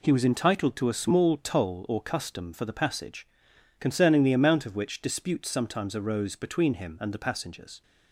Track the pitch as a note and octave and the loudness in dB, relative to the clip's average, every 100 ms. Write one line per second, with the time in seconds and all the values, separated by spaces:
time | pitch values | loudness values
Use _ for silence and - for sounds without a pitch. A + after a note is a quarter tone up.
0 | - C3+ B2 B2 E3+ F#3+ C#3+ - A#2+ A2+ | 4 4 4 4 2 2 0 0 -2 0
1 | - F3+ E3+ D3 - D#3+ F#2+ F2+ - A2 | 2 4 4 2 0 0 0 -4 -6 -6
2 | - D#3+ - - F2 - A2 - D3+ - | -4 -6 -6 -10 -10 -8 -8 -4 -4 -4
3 | - - - _ _ _ _ _ C3+ - | -12 -16 -20 _ _ _ _ _ -4 4
4 | F3 D3+ C3+ B2+ D3 D#3+ A#2+ G2+ G#2 - | 6 6 6 6 4 4 -2 -6 -6 -6
5 | - - F3+ E3+ - C3 A2+ A2+ G2+ G#2+ | -6 -6 -6 -6 -4 -4 -4 -6 -6 -4
6 | G#2 G#2+ G2+ - - - E3 A#2+ F2 E2 | -2 -2 -4 -6 -6 0 0 0 -8 -8
7 | G#2+ G2+ - A#2+ F2+ - - - _ _ | -6 -4 -6 -6 -10 -14 -18 -20 _ _
8 | _ | _